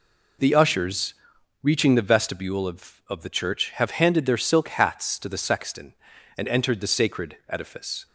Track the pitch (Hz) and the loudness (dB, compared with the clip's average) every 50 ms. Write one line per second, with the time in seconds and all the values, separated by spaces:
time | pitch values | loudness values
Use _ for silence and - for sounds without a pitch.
0 | _ _ _ _ _ _ _ _ 135 135 143 151 156 147 - 95 90 90 98 - | _ _ _ _ _ _ _ _ 2 4 6 6 4 4 2 -2 -2 -2 -4 -6
1 | - - - _ _ _ _ _ _ _ _ _ - 143 156 151 - 143 127 120 | -6 -8 -10 _ _ _ _ _ _ _ _ _ 0 0 0 4 4 4 4 4
2 | 104 98 117 107 - - 101 87 95 92 95 98 98 92 87 90 - - - _ | 6 4 4 4 4 -2 -6 -6 -4 -4 -4 -2 -4 -4 -6 -10 -16 -20 -20 _
3 | _ - 101 82 - 92 - - - 90 101 - - - - - 117 - - - | _ -10 -10 -8 -8 -8 -8 -4 -4 -4 -2 -2 -4 -6 0 -2 -2 -2 2 2
4 | 165 175 175 165 135 123 123 113 - - 165 160 156 - - - 110 87 - - | 2 4 4 2 2 2 0 0 0 2 2 2 2 0 2 2 2 2 2 -6
5 | - - - - - 98 92 92 - - 110 - - - - - - 69 _ _ | -8 -8 -8 -8 -8 -8 -6 -6 -2 -2 -2 -2 -2 -14 -14 -14 -16 -18 _ _
6 | _ - - - - _ _ - 107 127 120 127 123 - 120 98 104 95 - - | _ -20 -20 -20 -20 _ _ -8 -4 0 0 0 0 0 -2 -2 -2 -4 0 0
7 | 117 101 - - 87 76 - - _ - - 87 80 - - - - - - - | 0 0 0 -6 -10 -10 -10 -20 _ -10 -8 -8 -8 -10 -14 -16 -12 -12 -12 -12
8 | - _ | -14 _